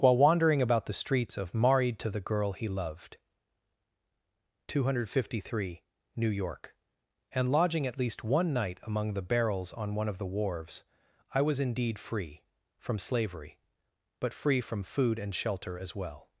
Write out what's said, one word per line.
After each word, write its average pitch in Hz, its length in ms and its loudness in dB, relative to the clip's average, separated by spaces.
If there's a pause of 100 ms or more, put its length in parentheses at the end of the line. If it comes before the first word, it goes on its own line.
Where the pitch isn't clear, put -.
While 127 160 6
wandering 156 460 6
about 117 240 2
the - 100 -4
streets - 400 0
of 95 160 -6
MARRIED 127 460 2
TO 113 100 -2
THE 101 120 -4
GIRL 104 320 -2
HE 113 160 -6
LOVED. 87 480 -6 (1500)
Two 139 180 0
hundred 120 260 0
fifty 120 380 0
three 95 380 -4 (320)
New 113 160 2
York, 98 440 -4 (580)
and 127 140 0
lodging 156 380 2
at 127 140 -4
least 123 240 -2
one 156 280 2
night 107 300 -2
among 107 320 0
the 98 80 -2
barrels 101 520 0
on 104 200 -4
one 107 160 0
of 98 80 -6
the 98 80 -4
wharves, 92 600 -4 (500)
I 139 80 4
was 147 160 0
indeed 120 400 0
free, 82 420 -6 (380)
from 113 180 -2
slavery, 98 600 -2 (600)
but 120 140 -2
free 139 260 2
from 110 220 -4
food 113 380 0
and 101 160 -4
shelter 95 420 -4
as - 180 -6
well. 82 340 -6 (100)